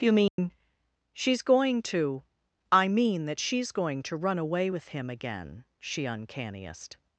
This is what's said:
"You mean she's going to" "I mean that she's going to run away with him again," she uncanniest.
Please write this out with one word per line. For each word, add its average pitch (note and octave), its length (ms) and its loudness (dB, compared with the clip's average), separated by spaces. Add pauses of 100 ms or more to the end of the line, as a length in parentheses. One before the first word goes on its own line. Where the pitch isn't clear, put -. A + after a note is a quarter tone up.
"You A#3 80 6
mean G3+ 400 2 (600)
she's B3+ 300 0
going C4 400 4 (100)
to" C#3+ 300 0 (480)
"I F#3+ 160 6
mean G3+ 380 2
that D3+ 120 -4
she's B3 340 -4
going D3+ 380 -2
to F3 60 -4
run F3+ 240 -2
away F3 320 0
with E3 260 -6
him B2+ 140 -6
again," G#2+ 560 -10 (120)
she - 280 -6
uncanniest. G#2+ 920 -10 (220)